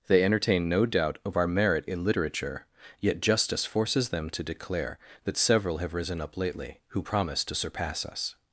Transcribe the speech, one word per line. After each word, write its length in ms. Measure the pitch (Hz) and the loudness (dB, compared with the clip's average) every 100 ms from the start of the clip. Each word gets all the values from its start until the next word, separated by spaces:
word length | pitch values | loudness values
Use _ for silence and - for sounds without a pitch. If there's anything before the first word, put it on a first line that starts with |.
| - | 6
They 160 | 95 | 6
entertain 440 | 95 110 - 90 85 | 6 4 4 2 4
no 180 | 87 | 2
doubt 320 | 117 95 78 76 | 2 2 0 -2
of 120 | 101 90 | -4 0
our 100 | 87 | 2
merit 380 | 92 104 80 | 2 2 0
in 180 | - 90 | -2 -4
literature; 640 | 92 101 78 - 71 67 - _ - - | 0 0 -2 -4 -8 -8 -14 _ -20 -2
yet 220 | 101 85 | -2 0
justice 440 | - 110 - 82 | 2 2 0 -4
forces 440 | - 110 107 135 120 | -2 -2 0 0 0
them 220 | 85 80 | -4 -4
to 120 | - | -6
declare 540 | 82 80 - 90 69 - - - | -8 -8 -6 -4 -4 -8 -20 -8
that 120 | - - | -6 0
several 400 | - 113 98 78 | 4 4 4 -2
have 160 | 85 | -4
risen 280 | 85 80 82 | -4 -4 -6
up 160 | 76 - | -6 -2
lately 420 | 92 - 65 - _ | -4 -4 -12 -14 _
who 160 | 101 | -6
promise 420 | - 104 87 69 | 0 0 0 -4
to 120 | - | -4
surpass 500 | - 80 - 82 78 | -6 -6 -4 -6 -6
us. 300 | - - - - _ | -8 -8 -8 -10 _